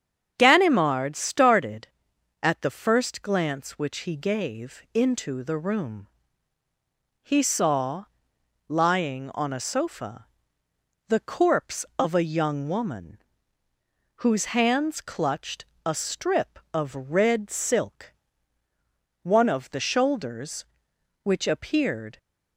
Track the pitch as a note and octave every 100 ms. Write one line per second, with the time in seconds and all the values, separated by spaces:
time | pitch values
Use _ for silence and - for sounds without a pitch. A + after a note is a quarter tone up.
0 | _ _ _ - B3 D#4+ F#4+ A#3 D#3 C3
1 | C3+ D3+ - - B3+ A3+ A#2 G#2+ - _
2 | _ _ _ _ D3+ D#3+ C#3+ - - A#3
3 | B3 - - G3 D#3+ C#3 - - D3 -
4 | - D3+ G3 G#3+ E3 A2 B2 - _ A3+
5 | B3+ B3 - B2+ B2+ D#3 F3 G#3+ C3+ G#2+
6 | G2 _ _ _ _ _ _ _ _ _
7 | _ _ - C#4+ C4+ - E3+ C#3 C3 E3
8 | - _ _ _ _ _ _ D#3+ E3 F#3
9 | D#3 C3 C3+ - D3 C3 - B3+ E4 -
10 | G#2+ A#2 - _ _ _ _ _ _ _
11 | _ A3 - - F4 A3+ - - - -
12 | E3+ F3 E3 D#3+ D3+ C#3+ C#3+ G3 A3+ G#2+
13 | E2 - _ _ _ _ _ _ _ _
14 | _ _ A#3+ G#3+ - A#3+ A#3 C4 D#4 -
15 | - - D3 C#3+ - - - _ D#3+ D#3
16 | - - F4 F#4 - - _ D#3+ C#3+ C3+
17 | C3 E3+ A3 A#3 G#3 - - A#3 A#2 _
18 | - _ _ _ _ _ _ _ _ _
19 | _ _ E3+ G#3+ A#3 C3+ - C#3 - B3+
20 | C4 C4+ C3 A#2 D3 - - _ _ _
21 | _ _ G3+ F#3 F#3+ D#3+ - D4+ B3+ A2+
22 | A2 - _ _ _